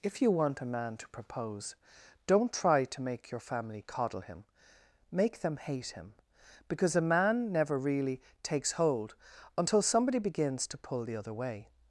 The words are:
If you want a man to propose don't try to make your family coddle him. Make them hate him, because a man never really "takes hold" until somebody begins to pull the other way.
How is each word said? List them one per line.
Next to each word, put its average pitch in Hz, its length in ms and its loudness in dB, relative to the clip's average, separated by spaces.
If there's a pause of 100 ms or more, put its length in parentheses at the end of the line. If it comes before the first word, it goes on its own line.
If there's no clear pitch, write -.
If 202 160 -4
you 233 120 6
want 151 300 2
a 135 40 -4
man 117 320 -4
to - 120 -14
propose 110 640 -8 (500)
don't 208 280 4
try 151 320 4
to - 160 -10
make 127 280 -6
your 120 100 -6
family 113 460 -6
coddle 110 360 -4
him. 90 240 -14 (680)
Make 196 300 0
them 160 160 -2
hate 131 320 -8
him, 92 240 -14 (540)
because 175 280 0
a 175 60 6
man 202 500 2
never 156 260 2
really 135 440 0 (200)
"takes - 320 -2
hold" 131 420 2 (420)
until 175 240 4
somebody 247 360 2
begins 156 500 0
to - 100 -10
pull 123 280 -4
the 113 100 -6
other 110 180 -6
way. 110 340 -6 (240)